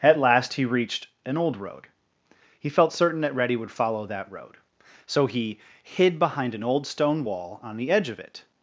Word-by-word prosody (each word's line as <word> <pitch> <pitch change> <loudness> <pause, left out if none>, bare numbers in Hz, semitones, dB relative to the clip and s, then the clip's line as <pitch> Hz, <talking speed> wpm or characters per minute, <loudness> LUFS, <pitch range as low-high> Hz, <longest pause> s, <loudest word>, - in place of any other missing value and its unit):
At 155 - +9
last 125 -2 +4
he 135 - +1
reached 120 -1 -2 0.2
an 130 +4 -3
old 165 -6 0
road. 100 0 -13 0.7
He 145 - -5
felt 160 +2 +4
certain 170 -2 +2
that 145 -3 -1
Reddy 125 -1 +1
would 115 -1 -7
follow 110 -1 -2
that 100 -2 -8
road. - - -16 0.5
So 140 -2 +2
he 115 -4 -4 0.2
hid 185 -3 +2
behind 140 -8 0
an 110 - -8
old 135 +4 0
stone 150 0 0
wall 90 -1 -7
on 110 -2 -11
the 125 +7 -4
edge 205 +1 +3
of 105 - -9
it. 95 - -15
130 Hz, 200 wpm, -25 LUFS, 115-155 Hz, 0.7 s, At